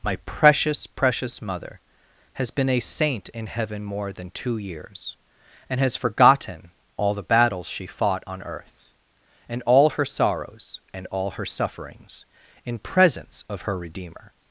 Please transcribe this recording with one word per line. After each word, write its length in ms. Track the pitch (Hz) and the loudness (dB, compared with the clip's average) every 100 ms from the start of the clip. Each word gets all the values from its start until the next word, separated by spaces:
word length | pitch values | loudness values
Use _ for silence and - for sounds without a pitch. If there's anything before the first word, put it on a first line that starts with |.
My 120 | 104 95 | -2 -4
precious, 600 | - - 151 147 151 151 - | -8 6 6 6 0 -2 -6
precious 540 | - 131 - 120 - | 0 0 0 -4 -4
mother 380 | 104 90 - - _ _ _ _ _ | -4 -6 -8 -16 _ _ _ _ _
has 160 | - 123 | -4 -2
been 200 | - 135 | 0 0
a 100 | 127 | 0
saint 500 | - - 151 120 - | 0 0 0 -2 -8
in 180 | 117 110 | -8 -6
heaven 360 | - 110 104 | -4 -4 -4
more 280 | 104 104 101 | -4 -4 -4
than 200 | 95 92 | -6 -10
two 260 | - 127 113 | -6 -4 -2
years, 580 | 98 80 - - - - _ _ _ - - | -4 -8 -10 -8 -8 -10 _ _ _ -20 -6
and 100 | 127 | 0
has 160 | 135 | 2
forgotten 760 | - 117 110 127 139 - 82 87 _ _ - | 2 -2 8 8 8 0 -8 -16 _ _ 0
all 160 | 101 | 0
the 100 | 101 | 0
battles 440 | 92 113 120 95 90 | 2 4 4 0 -8
she 180 | - | -10
fought 380 | 92 - 104 95 | -10 0 0 0
on 160 | - 95 | -4 -10
earth, 500 | 85 78 - _ _ _ _ _ _ _ - | -8 -10 -12 _ _ _ _ _ _ _ -8
and 140 | 120 | -4
all 280 | 120 131 151 | 4 6 6
her 140 | - | 2
sorrows 720 | 139 - 117 85 76 107 - - _ | -2 2 2 2 -6 -12 -12 -12 _
and 140 | 95 92 | -12 -6
all 200 | 95 95 | -4 -4
her 140 | - | -4
sufferings 800 | 98 - 107 - 73 76 - - - _ _ _ | -6 -2 -2 -4 -14 -14 -10 -10 -10 _ _ _
in 140 | - 120 | -8 -8
presence 640 | - - 180 - - - - | 0 4 4 4 -10 -16 -8
of 140 | 98 | -6
her 140 | - 92 | -2 -4
Redeemer. 560 | 85 87 87 - - _ _ | -4 -10 -12 -14 -20 _ _